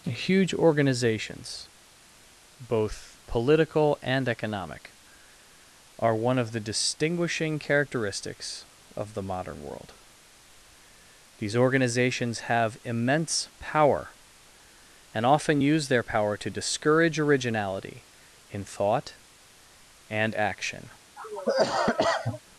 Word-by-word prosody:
Huge 185 +8 +2
organizations, 130 -9 +1 0.9
both 110 -5 -4
political 150 +4 +3
and 130 +1 -1
economic, 105 - -5 1.1
are 115 0 +2
one 125 +3 +1
of 115 -2 -3
the 115 - -3
distinguishing 155 +8 -1
characteristics 135 -9 -2 0.3
of 105 0 -8
the 100 - -6
modern 90 -6 -8
world. 70 - -14 1.4
These 105 0 -6
organizations 125 -2 +2
have 115 -2 0
immense 130 +7 0
power, 150 -1 +2 1.0
and 110 +2 -1
often 150 +1 +4
use 145 +1 +2
their 125 -3 +3
power 105 -1 -1
to - - -7
discourage 155 +1 +2
originality 120 -10 -1 0.4
in 100 -1 -9
thought 100 +1 -2 0.9
and 110 0 0
action. 105 -3 -3
120 Hz, 90 wpm, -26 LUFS, 110-145 Hz, 1.4 s, often